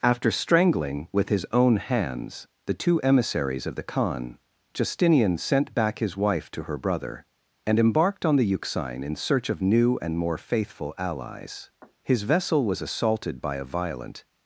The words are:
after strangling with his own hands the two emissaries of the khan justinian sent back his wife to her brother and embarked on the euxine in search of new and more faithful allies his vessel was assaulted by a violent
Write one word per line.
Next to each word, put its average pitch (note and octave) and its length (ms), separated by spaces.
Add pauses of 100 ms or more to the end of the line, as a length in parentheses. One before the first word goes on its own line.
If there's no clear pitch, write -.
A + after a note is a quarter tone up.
after B2 280
strangling E2+ 800
with G2 180
his G2 220
own B2 260
hands C2 720 (180)
the G2 80
two E3+ 280
emissaries D#2+ 680
of C2+ 80
the D2 80
khan C2 560 (340)
justinian B2 640
sent C#3+ 380
back G#2+ 240
his G2 180
wife G2 340
to - 120
her D#2 140
brother C2 480 (420)
and G#2+ 100
embarked D3 480
on D3+ 100
the C3 100
euxine C#2 580
in D2 120
search C3 320
of F#2+ 140
new A#2 380
and E2 180
more E2+ 220
faithful G#2 580
allies B1 720 (340)
his A#2 200
vessel D3 420
was F#2+ 160
assaulted G2 600
by C#2+ 160
a C2+ 80
violent C2 580 (220)